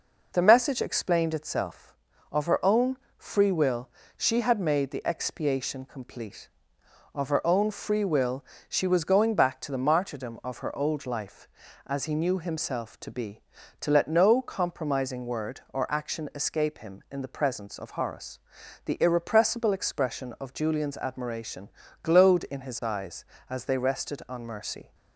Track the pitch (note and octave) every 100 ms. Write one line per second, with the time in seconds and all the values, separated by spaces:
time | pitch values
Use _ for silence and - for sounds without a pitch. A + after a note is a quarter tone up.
0 | _ _ _ - F#3 B3 - C4 F3 -
1 | - E3+ E3 D3+ - C3 F#2 - - _
2 | _ _ _ D3+ D3+ D#3+ F#3+ A3+ B3+ B3+
3 | _ _ - - G3+ E3+ C#3 A#2+ B2 _
4 | - _ - A#3 A3+ A3 E3 D3 C#3 -
5 | - E3 - - D3 C3+ - C3+ C3 C#3
6 | B2 B2 A2 - - _ _ _ _ -
7 | _ D3 C#3 C#3+ E3+ F#3+ G#3+ - - G#3+
8 | G3+ D3 B2 C3 - - _ - F#3 F3+
9 | - G3 A3+ F#3+ C3 - - C3 C3+ D#3+
10 | F#3+ C3+ B2+ A#2 B2+ A#2+ B2+ - D3 D3+
11 | C3 A#2+ G2+ - - _ - - - C#3
12 | D#3+ D3+ E3+ F#3 D#3+ D#3+ - B2 A2+ -
13 | - B2 G#2+ G#2 _ - - _ - D3
14 | - E3 G3 B3 - - F3 - D3+ C#3
15 | C3+ B2+ A#2+ A#2+ G#2+ C3+ _ C3+ - D3+
16 | - - D3+ D3 - D#3 D3+ - G#2 G2
17 | _ C#3 C3 - C#3+ A#2+ G2+ - A#2 -
18 | B2 E2 - - _ - - - - -
19 | E3+ E3+ - A3 A3 A#3 A3 G3 - -
20 | B2+ - B2+ - C3 - D#3 D#3 D3 C3+
21 | C3 B2+ B2 A2+ A2+ - G2 _ - -
22 | - F3 F#3+ F3+ - C3+ C3 A#2 A#2 G#2
23 | F#2+ - - - - B2+ - C3 B2+ B2+
24 | - C#3+ - B2 A#2 G#2+ - - - _
25 | _